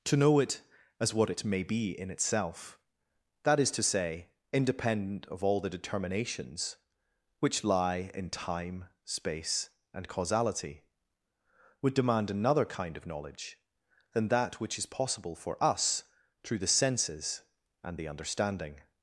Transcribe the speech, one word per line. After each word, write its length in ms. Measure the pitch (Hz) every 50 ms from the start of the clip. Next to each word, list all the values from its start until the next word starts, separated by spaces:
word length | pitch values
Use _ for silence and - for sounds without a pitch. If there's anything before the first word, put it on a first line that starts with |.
| _
To 120 | - 151
know 220 | 143 143 151 151 143
it 220 | 131 - - - - _ - - _ _ _ _
as 140 | 117 107 104
what 160 | 110 107 101
it 160 | 90 - -
may 180 | 110 98 95 92
be 340 | - 110 117 113 95 -
in 120 | - 92 95
itself, 680 | 85 - - - 117 107 95 85 87 - - - - _ _ _ _ _ _ _ _ _ _ _ _ _ -
that 160 | 147 151 147
is 120 | 135 -
to 120 | - - 107
say, 460 | - - 98 90 82 80 85 87 _ _ _ _ _
independent 760 | - 135 135 131 127 - - 117 110 107 98 98 101 - -
of 160 | - - 90 98
all 180 | 98 101 101
the 80 | 87 95
determinations 1080 | 85 87 - - - 101 92 90 92 104 120 - - - 69 64 71 85 - - - _ _ _ _ _ _ _ _ _ _ _ _ _
which 240 | - 139 - - -
lie 480 | 107 95 92 90 90 90 90 92 95 -
in 160 | 98 95 85
time, 560 | - - - - 87 85 87 90 92 92 90 - _ _ _
space, 640 | - - - _ 90 78 80 80 - - - - - _ _ _ _ -
and 140 | - 87
causality, 760 | - - 95 90 82 107 110 120 110 92 - - 76 73 76 _ _ _ _ _ _ _ _ _ _ _ _ _ _ _ _ - _ _ _
would 120 | - 135 131
demand 360 | 135 127 123 113 110 104 101
another 360 | 98 101 104 127 147 151 117
kind 320 | - - - 92 85 76
of 100 | 76 -
knowledge 520 | 87 80 73 71 71 65 - - - - _ _ _ _ _ _ _ _ _ _ _ _
than 140 | 117 110
that 320 | 101 123 123 123 - - -
which 180 | 110 104 -
is 80 | - -
possible 500 | - - - 131 127 - 110 90 87 80
for 260 | - - 87 - - -
us 400 | 156 113 - - - - - - _ _ _ _ _ _ _ -
through 160 | - 120 98
the 80 | 92
senses 720 | - - - 139 131 127 120 - - 78 78 - - - - _ _ _ _ _ _ _ _ -
and 140 | 87 87
the 120 | 80 80
understanding." 720 | 76 73 73 76 - - - 104 101 98 90 82 76 71 71 - _ _ _